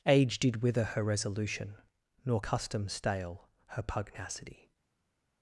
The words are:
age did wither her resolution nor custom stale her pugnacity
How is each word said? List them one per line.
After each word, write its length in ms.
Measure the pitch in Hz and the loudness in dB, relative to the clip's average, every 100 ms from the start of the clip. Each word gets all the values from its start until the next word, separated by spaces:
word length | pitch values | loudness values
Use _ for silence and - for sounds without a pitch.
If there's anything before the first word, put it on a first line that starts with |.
age 360 | - 139 127 - | 8 6 6 4
did 220 | 131 110 | 2 4
wither 220 | 120 117 | 2 2
her 200 | 107 - | 0 0
resolution 720 | 107 104 107 98 104 - 101 101 _ _ _ _ 131 | 0 0 0 -2 -4 -4 -8 -12 _ _ _ _ -2
nor 140 | 113 | 0
custom 520 | - 120 - 110 101 | 0 -2 -2 -6 -4
stale 600 | - 110 98 87 87 _ _ _ | -4 -2 -2 -6 -12 _ _ _
her 140 | - | -8
pugnacity 880 | - - 101 - 92 - - - _ _ _ _ _ _ _ _ | -6 -6 -6 -12 -12 -12 -14 -18 _ _ _ _ _ _ _ _